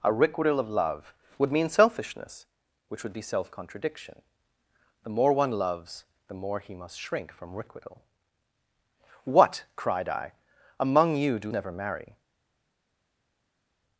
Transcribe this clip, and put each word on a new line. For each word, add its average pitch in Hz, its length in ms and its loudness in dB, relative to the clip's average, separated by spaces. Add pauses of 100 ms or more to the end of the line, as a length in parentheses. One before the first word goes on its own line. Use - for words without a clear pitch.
A 107 80 4
requital 151 480 2
of 113 100 -4
love 80 440 -2 (240)
would 139 140 2
mean 160 180 2
selfishness, - 800 2 (400)
which - 160 -10
would 104 100 -8
be 107 80 -8
self 98 300 -4
contradiction. - 720 -10 (840)
The 113 60 -12
more 120 240 4
one 139 180 2
loves, 90 540 -4 (220)
the 101 60 -14
more 98 260 -6
he 98 160 -14
must 87 240 -14
shrink 120 320 -8
from 87 240 -16
requital." - 460 -14 (1200)
"What!" 135 420 4 (100)
cried 92 340 -2
I, - 240 -6 (460)
"among 147 360 4
you 139 240 0
do 104 120 -6
never 98 200 -4
marry?" 92 440 -8 (1800)